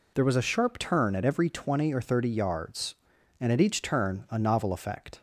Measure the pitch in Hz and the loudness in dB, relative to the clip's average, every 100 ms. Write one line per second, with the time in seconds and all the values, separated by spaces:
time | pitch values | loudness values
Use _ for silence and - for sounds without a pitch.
0 | _ - 135 127 - - 240 - - 170 | _ 0 2 2 0 0 0 -2 0 2
1 | 110 95 127 143 170 - - 143 156 131 | 2 2 0 2 -2 -2 -2 0 0 -2
2 | - 123 120 110 98 82 80 - - - | 0 0 0 0 -2 -2 -6 -8 -10 -10
3 | _ _ _ _ 120 120 202 - - 143 | _ _ _ _ 0 4 2 0 -2 0
4 | 98 95 - 113 110 113 104 90 - - | 0 -2 -4 -2 2 2 0 -4 -6 -10
5 | - - | -14 -18